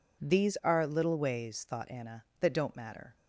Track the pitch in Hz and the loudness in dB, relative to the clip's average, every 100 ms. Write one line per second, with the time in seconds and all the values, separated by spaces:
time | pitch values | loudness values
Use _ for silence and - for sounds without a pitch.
0 | _ _ 147 190 202 - - 165 151 151 | _ _ 2 4 4 0 2 2 2 2
1 | 165 160 139 120 117 107 - 120 113 123 | 2 2 0 -2 -6 -10 -8 -8 -6 -10
2 | 113 113 - _ 175 143 143 - 113 104 | -10 -14 -18 _ 2 2 -4 -6 -12 -14
3 | - _ | -18 _